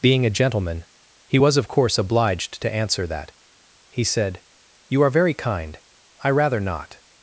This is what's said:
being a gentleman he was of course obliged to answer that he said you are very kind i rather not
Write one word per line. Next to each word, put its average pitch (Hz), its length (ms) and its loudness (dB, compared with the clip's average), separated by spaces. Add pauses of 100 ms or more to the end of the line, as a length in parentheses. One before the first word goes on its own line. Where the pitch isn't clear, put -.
being 127 240 4
a 113 60 2
gentleman 98 540 -2 (420)
he 143 100 0
was 139 200 4
of 120 120 0
course 123 300 2
obliged 104 640 -2
to 110 100 -2
answer 107 340 -4
that 78 260 -8 (580)
he 120 140 -2
said 98 360 -2 (460)
you 135 160 2
are 139 80 4
very 165 240 2
kind 82 440 -6 (440)
i 139 80 0
rather 135 300 2
not 90 380 -6 (240)